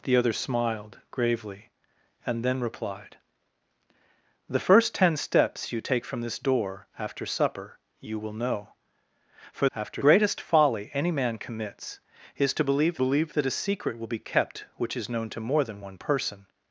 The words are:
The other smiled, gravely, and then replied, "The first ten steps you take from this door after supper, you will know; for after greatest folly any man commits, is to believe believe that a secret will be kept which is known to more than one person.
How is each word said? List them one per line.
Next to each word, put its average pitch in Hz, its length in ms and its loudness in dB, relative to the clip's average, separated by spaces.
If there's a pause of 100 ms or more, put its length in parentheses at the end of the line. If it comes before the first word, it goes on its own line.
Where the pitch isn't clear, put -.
The 127 120 2
other 120 180 4
smiled, 113 640 -4 (140)
gravely, 107 580 -2 (560)
and 117 180 -2
then 127 160 0
replied, 107 580 -6 (1300)
"The 123 100 0
first 220 360 6
ten 170 200 4
steps - 560 0
you 117 80 -2
take 123 260 -2
from 123 160 -6
this 117 180 -6
door 101 480 -2 (100)
after 107 300 -6
supper, 104 520 -4 (200)
you 110 180 -6
will 107 160 -6
know; 110 400 -4 (800)
for - 200 2
after 117 280 -6
greatest 196 360 6
folly 135 540 2
any 156 180 0
man 123 280 -2
commits, - 600 -8 (360)
is 139 160 2
to 147 120 0
believe 147 340 2
believe 147 360 2
that 143 140 0
a 135 40 2
secret 147 480 -4
will 113 80 -4
be 110 140 -2
kept - 460 0 (100)
which 120 200 -2
is 107 120 -6
known 113 220 -4
to - 100 -8
more 131 240 0
than 104 180 -8
one 98 180 -14
person. 104 500 -4 (240)